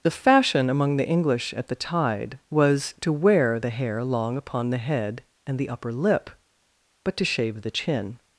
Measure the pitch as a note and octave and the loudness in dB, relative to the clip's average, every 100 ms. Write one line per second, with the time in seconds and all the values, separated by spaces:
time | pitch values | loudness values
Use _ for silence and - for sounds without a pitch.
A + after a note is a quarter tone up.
0 | E3 - C4 C4+ C4 C#3+ C3 C#3 C#3+ C#3 | -2 2 6 6 4 2 2 2 2 0
1 | C3 E3+ D#3 A#2+ - - - B2+ - E3+ | 2 2 2 0 -2 -8 -6 -8 -4 -2
2 | C3+ G#2 A#2 C3 _ D3+ C#3+ C#3 - - | 0 -2 -6 -10 _ 2 4 2 -2 -6
3 | E3+ D3 F#3+ G3 A#2+ A#2 A#2+ A2+ B2 G#2+ | -4 2 4 4 4 0 -2 -4 -4 -2
4 | B2+ B2 A2+ C3 - B2 A#2+ B2 A#2+ C#3 | -2 -2 -2 -4 -4 -4 -2 -2 -2 -2
5 | G#2+ A#2 _ _ - C3+ C3+ B2 A#2+ A#2 | -4 -8 _ _ -8 -4 -4 -6 -8 -2
6 | G3 F3+ - - _ _ _ _ _ _ | 0 0 -2 -20 _ _ _ _ _ _
7 | - - G3 - A2+ G#2+ A2 - - C3+ | -8 -4 -4 -2 -4 -4 -8 -6 -2 -2
8 | G2+ A#2+ _ | -4 -10 _